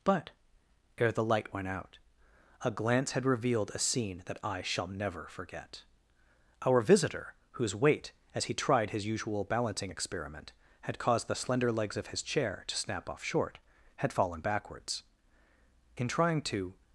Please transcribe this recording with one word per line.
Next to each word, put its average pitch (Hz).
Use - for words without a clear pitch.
But, 190
ere 117
the 113
light 110
went 98
out, 95
a 127
glance 120
had 127
revealed 120
a -
scene 95
that -
I 95
shall 90
never 95
forget. -
Our 127
visitor, 160
whose 110
weight, 123
as 113
he 123
tried 117
his 101
usual 107
balancing 107
experiment, 76
had -
caused 117
the 104
slender 123
legs 110
of 101
his -
chair 120
to -
snap 90
off 73
short, -
had -
fallen 85
backwards. -
In 123
trying 165
to 95